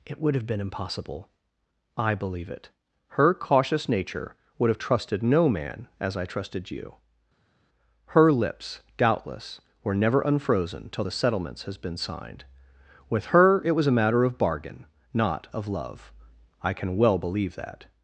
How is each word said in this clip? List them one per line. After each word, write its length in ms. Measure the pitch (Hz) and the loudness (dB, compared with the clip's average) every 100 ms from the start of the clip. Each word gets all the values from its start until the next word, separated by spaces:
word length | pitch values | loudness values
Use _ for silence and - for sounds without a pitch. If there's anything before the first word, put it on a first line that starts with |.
"It 160 | - 147 | -14 -4
would 140 | 151 | -2
have 140 | 135 113 | -2 -4
been 140 | 104 | -4
impossible." 680 | 101 - 92 - - 73 - _ _ _ _ _ _ | -4 -6 -8 -8 -10 -12 -14 _ _ _ _ _ _
"I 200 | - 110 | -4 -2
believe 340 | 101 98 90 85 | -2 -4 -6 -10
it. 220 | - - _ _ _ _ | -14 -16 _ _ _ _
Her 260 | - 151 | 4 4
cautious 520 | 185 - 135 135 151 - | 4 2 2 4 -2 0
nature 480 | 104 90 - - - _ _ | -2 -2 -8 -10 -14 _ _
would 140 | 120 | 0
have 80 | 110 | 0
trusted 420 | - 120 - 101 | 0 0 0 -2
no 260 | 117 151 160 | 2 4 4
man 420 | 92 71 - 123 _ | 2 -4 -10 -16 _
as 180 | 98 92 | -4 -4
I 80 | |
trusted 460 | 92 - 95 98 92 | -6 -6 -6 -8 -8
you. 240 | 67 - - _ _ _ _ _ _ _ _ _ _ _ | -10 -12 -16 _ _ _ _ _ _ _ _ _ _ _
Her 240 | 165 160 | 6 6
lips, 500 | 131 101 - - - _ - | 6 0 -4 -14 -16 _ 2
doubtless, 640 | 117 104 - 64 - - _ _ | 2 2 -4 -12 -14 -20 _ _
were 120 | 107 | -2
never 260 | 98 107 131 | 2 2 2
unfrozen 680 | - 143 139 104 85 64 - | 2 -2 0 0 0 -8 -10
till 160 | - | -6
the 80 | 92 | -6
settlements 520 | - 127 107 80 - | -2 -2 -2 -6 -10
has 140 | - 98 | -12 -10
been 200 | 92 85 | -8 -8
signed. 480 | - 82 57 - - - - _ _ - _ | -8 -10 -12 -18 -20 -20 -20 _ _ -20 _
With 180 | 110 - | -4 4
her 360 | 170 185 196 | 6 6 4
it 140 | 165 160 | 0 2
was 100 | 143 | 4
a 120 | 120 | 4
matter 260 | 107 120 | 4 4
of 140 | 127 123 | 2 2
bargain, 480 | 95 78 76 - - _ _ | 0 0 -8 -16 -20 _ _
not 340 | 117 107 78 - | 0 0 -2 -8
of 160 | 110 104 | -8 -6
love. 440 | 92 62 - - - - _ _ _ | -6 -8 -12 -20 -20 -20 _ _ _
I 120 | 92 | -6
can 240 | 95 95 92 | -4 -4 2
well 200 | 117 92 | 4 4
believe 380 | 87 101 95 | -2 -2 -4
that." 320 | - - - - _ | -4 -12 -14 -20 _